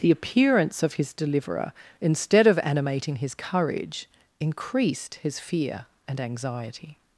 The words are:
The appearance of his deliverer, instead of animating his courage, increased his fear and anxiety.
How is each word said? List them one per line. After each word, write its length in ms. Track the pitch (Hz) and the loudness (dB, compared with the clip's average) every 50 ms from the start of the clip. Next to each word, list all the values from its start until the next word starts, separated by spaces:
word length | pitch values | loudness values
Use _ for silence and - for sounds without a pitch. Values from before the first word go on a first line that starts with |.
The 100 | - 170 | 6 4
appearance 680 | 160 - - - - 240 262 277 262 214 160 156 - - | 4 2 0 0 2 4 4 6 6 4 2 2 0 -2
of 140 | 165 151 - | -2 -2 0
his 180 | - 143 - - | -2 -4 -4 -4
deliverer, 600 | - 156 147 143 143 - - 87 62 - - - - - - - _ | -6 -4 -2 -2 -2 -2 -2 -4 -4 -4 -6 -8 -16 -20 -20 -12 _
instead 460 | - 160 156 - - - 208 214 220 | 0 0 0 0 2 6 6 8 8
of 120 | 220 190 165 | 8 6 6
animating 560 | - 151 143 147 139 139 139 135 - 156 143 | 2 0 0 0 0 -2 -4 -4 -4 -4 -4
his 180 | 117 139 131 - | -4 -6 -6 -6
courage, 720 | - - - - 185 170 139 - - - 160 156 - - _ _ _ _ _ _ _ | -10 -10 -2 0 0 0 0 -2 -4 -6 -8 -10 -14 -14 _ _ _ _ _ _ _
increased 760 | 156 156 156 - - - - 262 262 160 127 - - - - | -4 -4 -4 -6 -8 -4 0 0 2 0 0 -4 -8 -14 -16
his 260 | - - 151 139 - | -6 -6 -6 -6 -6
fear 460 | - - 185 170 147 123 - - - _ _ _ _ | -8 -4 -2 -2 -2 -2 -6 -8 -12 _ _ _ _
and 140 | - 135 135 | -8 -6 -6
anxiety. 800 | 127 117 123 117 123 131 120 120 117 110 - - - 151 147 _ _ _ _ | -6 -6 -6 -6 -6 -6 -6 -6 -8 -10 -12 -14 -18 -18 -20 _ _ _ _